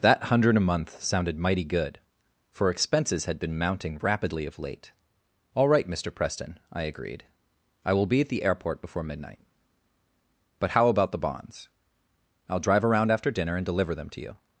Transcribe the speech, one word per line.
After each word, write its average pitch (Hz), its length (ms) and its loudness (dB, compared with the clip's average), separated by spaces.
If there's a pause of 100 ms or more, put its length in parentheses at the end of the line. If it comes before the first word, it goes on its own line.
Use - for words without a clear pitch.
That 110 220 6
hundred 117 340 4
a 104 40 4
month 87 420 -2
sounded 85 340 -2
mighty 92 260 0
good, 76 360 -2 (500)
for 95 220 0
expenses 92 540 -2
had 80 120 -4
been 80 220 -4
mounting 87 420 -4
rapidly 87 460 -2
of - 100 -12
late. - 360 -12 (600)
"All 135 160 2
right, 147 180 2
Mister 85 220 -6
Preston," 80 500 -6 (140)
I 80 160 -4
agreed. 60 360 -10 (600)
"I 185 80 2
will 196 140 2
be 131 120 2
at 143 100 0
the 117 120 -2
airport 92 400 -2
before 85 220 -8
midnight. 76 340 -10 (1200)
But 95 140 -2
how 117 160 6
about 101 240 4
the 82 100 -6
bonds?" - 480 -8 (800)
"I'll 92 100 -2
drive 98 240 2
around 110 280 2
after 113 180 0
dinner 87 260 -2
and 92 100 -2
deliver 87 280 0
them 76 160 -8
to - 120 -14
you. - 160 -12 (240)